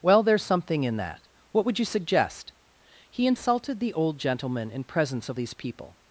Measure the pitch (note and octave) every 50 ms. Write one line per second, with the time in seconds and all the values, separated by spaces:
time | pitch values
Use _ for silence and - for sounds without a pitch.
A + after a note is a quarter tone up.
0 | - F3 G3 A3 G#3+ A3 G#3+ G3+ - - F#3+ F3+ - - E3 D3+ C3+ B2 A2+ A2
1 | F#2+ E2 - - _ _ _ _ _ _ - G#3+ F#3+ A#3+ G#3 - A#3 - - G#3+
2 | E3+ - G3 D#3+ G#2+ E2 - - - - _ _ _ _ _ _ _ _ - -
3 | - _ - - B3 B3+ B3+ - - B3 A#3+ B3 - - C4 G3 A#3+ A#3 - D#3+
4 | D#3+ D#3+ D3+ C#3 - C#3 B2+ A#2+ - B2+ B2+ A#2+ A2 A2 A2 C3+ C3 - - E3+
5 | D#3 B2+ C3+ A#2+ - - B2 B2+ A#2+ - - - - B2 - - - F#2 F#2 _
6 | _ _